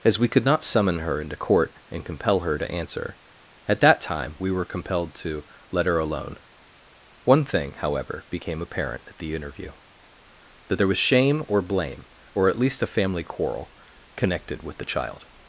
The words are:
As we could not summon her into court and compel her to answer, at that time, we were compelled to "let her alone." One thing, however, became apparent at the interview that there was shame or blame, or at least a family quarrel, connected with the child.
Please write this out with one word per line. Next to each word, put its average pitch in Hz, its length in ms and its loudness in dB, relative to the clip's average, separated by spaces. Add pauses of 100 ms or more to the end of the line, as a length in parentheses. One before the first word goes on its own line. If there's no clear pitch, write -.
As 104 140 6
we 117 100 4
could 113 180 2
not 147 180 2
summon 95 360 4
her 78 220 -2
into 76 140 -8
court - 400 2 (160)
and 78 140 -8
compel 90 340 0
her 82 180 -2
to - 140 -4
answer, - 460 -6 (500)
at 104 140 2
that 127 200 6
time, 76 380 -6
we 95 100 -2
were 92 160 -2
compelled 87 500 -4
to 76 280 -6 (260)
"let 87 160 0
her 85 140 2
alone." 78 400 -4 (840)
One 139 220 6
thing, 73 320 -2
however, 73 540 -4
became 82 320 -6
apparent 65 420 -6
at - 140 -20
the 80 160 -6
interview 71 380 -10 (960)
that 95 100 0
there 98 100 4
was 95 100 2
shame 139 500 4
or 104 120 2
blame, 85 460 -4 (280)
or 95 140 4
at 92 100 2
least 127 240 0
a 113 40 2
family 95 380 0
quarrel, 67 500 -6 (420)
connected - 480 -2
with 76 140 -10
the - 100 -10
child. 55 380 -6 (220)